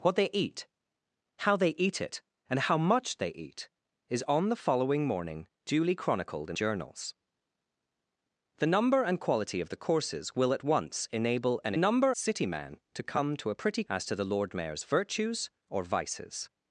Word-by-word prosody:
What 180 +2 +4
they 200 -2 +3
eat, 345 - -1 0.7
how 205 -1 +4
they 180 -5 +3
eat 185 +1 +1
it, - - -6 0.3
and 130 +1 +1
how 165 +4 +4
much 225 +10 +3
they - - -2
eat, - - -12 0.4
is 125 +1 -1
on 155 +8 +3
the 235 - +2
following 140 - +2
morning 80 - -4 0.2
duly 160 +5 +2
chronicled 75 - -3
in 85 - -5
journals. 110 -1 -3 1.4
The 150 - +2
number 240 - +5
and 180 -7 +1
quality 100 -4 0
of - - -7
the - - -9
courses 160 -6 -1
will 130 0 +3
at 135 - -1
once 155 +1 +1
enable 120 +2 +1
an - - -1
number 240 +10 +5
city 220 - 0
man 75 -4 -7 0.2
to - - -6
come 145 0 -1
to 110 -7 -3
a - - -1
pretty 215 - -1
as - - -2
to 110 - -1
the 100 0 -2
Lord 100 -1 -1
Mayor's 80 -4 -5
virtues 220 +4 0 0.2
or - - -3
vices. - - -4
150 Hz, 175 wpm, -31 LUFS, -, 1.4 s, number